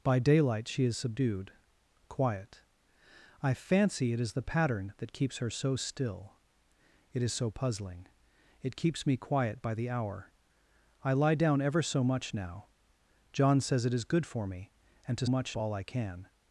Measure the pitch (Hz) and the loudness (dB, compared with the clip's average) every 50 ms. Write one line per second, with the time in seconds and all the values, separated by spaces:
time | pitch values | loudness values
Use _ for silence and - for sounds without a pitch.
0 | _ 139 127 131 117 139 147 160 151 127 110 107 117 - - - 131 120 113 - | _ 4 2 4 6 6 6 6 6 4 2 -2 -4 -6 -2 0 0 0 0 -2
1 | - 127 110 127 135 117 104 95 95 - - _ _ _ _ _ _ _ _ _ | -4 -6 -2 0 0 0 0 -2 -6 -10 -16 _ _ _ _ _ _ _ _ _
2 | _ _ - - 135 123 107 95 95 _ - - _ _ _ _ _ _ _ _ | _ _ -4 -2 0 0 -2 -4 -10 _ -20 -20 _ _ _ _ _ _ _ _
3 | _ - - - - - - - - 139 123 - - - 185 196 214 190 - - | _ -20 -20 -20 -20 -20 -12 -4 -2 -2 -2 -2 0 2 4 4 4 2 0 0
4 | 135 117 117 117 123 110 - 131 - - - 165 165 147 120 101 98 98 - - | -2 0 0 -2 -2 -2 -4 -6 -6 -2 0 0 0 0 0 -4 -6 -8 -10 -12
5 | - - - - 139 123 - - 127 113 - - - 135 135 120 - - - - | -12 -12 -4 -4 -4 -4 -2 -4 -6 -4 -4 -2 -2 -2 -2 -2 -4 -8 -4 -4
6 | 135 113 95 95 98 104 _ _ _ _ _ _ _ _ _ _ _ _ _ _ | -4 -4 -4 -8 -14 -18 _ _ _ _ _ _ _ _ _ _ _ _ _ _
7 | _ _ - 127 120 113 - - 127 113 - - 135 127 110 95 101 95 87 87 | _ _ -2 -2 -2 0 0 -2 -2 -4 -2 -2 -2 -2 -2 -4 -8 -10 -10 -14
8 | 90 - _ _ _ _ _ _ _ _ _ _ - 131 - - - 165 - - | -18 -20 _ _ _ _ _ _ _ _ _ _ -8 -8 -4 0 0 0 0 2
9 | - 151 131 123 - - 147 135 127 110 110 127 - 117 113 107 120 120 123 123 | 0 0 0 0 0 -2 0 0 0 0 -2 -4 -4 -4 -4 -2 -4 -2 -2 -2
10 | 113 101 95 98 - - _ _ _ _ _ _ _ _ _ _ _ _ _ _ | -4 -4 -6 -10 -14 -18 _ _ _ _ _ _ _ _ _ _ _ _ _ _
11 | - - 135 135 151 156 160 143 165 160 143 139 139 143 139 170 147 - - 143 | -2 0 2 4 4 4 4 4 4 4 4 4 2 2 2 0 0 2 0 2
12 | 127 127 131 127 - - - 110 95 87 85 101 - _ _ _ _ _ _ _ | 2 2 2 0 -2 -6 -6 -6 -6 -8 -10 -14 -16 _ _ _ _ _ _ _
13 | _ _ _ _ _ _ - - 139 139 139 139 127 - 143 123 117 123 120 120 | _ _ _ _ _ _ 0 4 6 6 6 4 4 2 0 2 2 2 0 0
14 | 110 _ 160 170 143 - - 113 104 95 92 90 95 - _ _ _ _ _ _ | 0 _ 0 0 0 0 -6 -6 -4 -4 -6 -8 -12 -16 _ _ _ _ _ _
15 | _ - 127 - 131 123 127 131 127 - - 113 110 107 107 98 95 - - 170 | _ -4 -2 0 2 0 2 0 0 -4 -4 -4 -4 -2 -4 -6 -8 -6 -4 -4
16 | 139 98 90 90 95 - _ _ _ _ | -4 -4 -6 -10 -14 -18 _ _ _ _